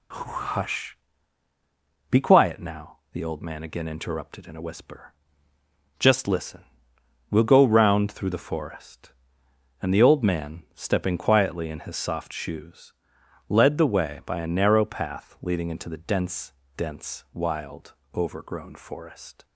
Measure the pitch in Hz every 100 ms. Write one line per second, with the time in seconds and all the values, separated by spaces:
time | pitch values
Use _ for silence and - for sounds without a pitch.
0 | _ - - - - - 95 - - -
1 | _ _ _ _ _ _ _ _ _ _
2 | _ 135 - 185 95 - 85 78 78 -
3 | _ 85 82 78 82 78 78 85 80 78
4 | - 78 76 - 85 80 82 78 - -
5 | - _ _ _ _ _ _ _ _ _
6 | 135 127 - 90 - - _ _ _ _
7 | _ _ _ 104 113 135 131 110 107 104
8 | 101 - 95 87 - 80 76 - - -
9 | - _ _ _ _ _ _ _ 92 98
10 | 123 147 110 85 73 82 _ - - 101
11 | 95 90 - 107 95 82 82 80 - -
12 | - 80 - - - 80 80 - - _
13 | _ _ _ _ _ 107 135 147 147 98
14 | 78 71 - 90 82 90 101 110 107 -
15 | 78 73 _ _ 90 87 85 82 - 80
16 | - 98 90 - - _ _ - 80 71
17 | - - _ 85 85 78 73 76 - _
18 | _ - 85 80 - 82 76 73 - 80
19 | 85 - - _ _